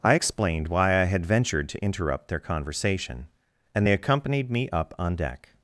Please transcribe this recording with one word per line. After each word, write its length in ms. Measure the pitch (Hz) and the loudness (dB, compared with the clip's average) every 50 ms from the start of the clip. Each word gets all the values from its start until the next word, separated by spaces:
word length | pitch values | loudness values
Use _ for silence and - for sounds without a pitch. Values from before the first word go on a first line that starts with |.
| - | 4
I 120 | 110 135 | 4 4
explained 560 | 165 - - - - 107 87 82 80 78 80 | 4 2 -2 -2 0 0 0 0 -2 -2 0
why 320 | 85 90 92 95 92 95 | 2 2 4 4 4 4
I 40 | 92 | 4
had 200 | 90 98 92 85 | 2 0 -2 0
ventured 440 | 85 107 117 123 - - 76 71 69 | 2 2 2 2 0 0 -2 -2 -4
to 140 | - - - | -6 -4 -4
interrupt 440 | 101 95 - 87 76 67 67 _ | -2 -2 0 -2 -2 -2 -4 _
their 120 | - 90 78 | -6 -6 -6
conversation, 880 | - - 85 78 71 73 73 - - 101 95 90 - - 64 62 65 - _ _ _ _ _ _ _ _ _ | -4 -4 -4 -4 -4 -6 -6 -2 0 0 0 -2 -4 -8 -10 -12 -12 -16 _ _ _ _ _ _ _ _ _
and 140 | 104 104 | 2 4
they 80 | 104 101 | 4 4
accompanied 580 | 95 - - 139 143 - 139 143 139 131 123 | 2 2 0 0 2 2 -2 -2 -2 -2 -2
me 180 | 120 120 131 - | -2 -2 -2 -2
up 220 | - 82 78 - - - | -2 -2 -2 -4 -6 -4
on 160 | 87 87 90 | -2 -2 -2
deck. 380 | 82 80 65 64 - - _ _ _ | -2 -2 -4 -6 -10 -18 _ _ _